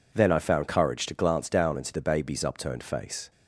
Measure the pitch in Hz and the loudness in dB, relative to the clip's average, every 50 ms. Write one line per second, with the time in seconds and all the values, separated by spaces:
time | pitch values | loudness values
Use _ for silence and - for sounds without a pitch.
0 | _ _ _ 104 107 92 85 78 - - 87 76 73 - - 95 82 69 58 - | _ _ _ 4 6 6 6 4 4 2 2 2 0 0 2 2 2 2 0 -4
1 | - - - - 95 85 82 76 - - - 92 85 80 73 65 - - - 78 | -8 -8 -4 0 0 2 2 0 -2 0 0 2 2 2 0 -4 -8 -6 -8 -4
2 | 67 80 78 78 73 65 71 62 - 67 - - - 73 64 60 - - - 58 | -2 0 0 0 0 -4 -4 -4 -4 -4 -4 -4 -6 -6 -6 -6 -6 -6 -6 -6
3 | - - - - - - _ _ _ | -6 -8 -10 -10 -12 -14 _ _ _